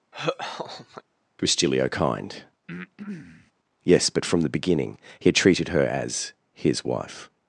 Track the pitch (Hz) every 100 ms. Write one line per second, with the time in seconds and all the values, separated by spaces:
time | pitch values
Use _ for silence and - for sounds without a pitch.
0 | _ - 147 - - - 160 - 123 -
1 | _ _ _ - 87 - 80 64 67 -
2 | 76 52 50 - - _ - 175 180 -
3 | 208 180 85 82 _ _ _ _ - 85
4 | - - - 87 76 76 90 80 58 -
5 | - - 87 - 98 80 - 82 64 67
6 | 60 - - _ _ - 78 62 - 58
7 | 50 - - _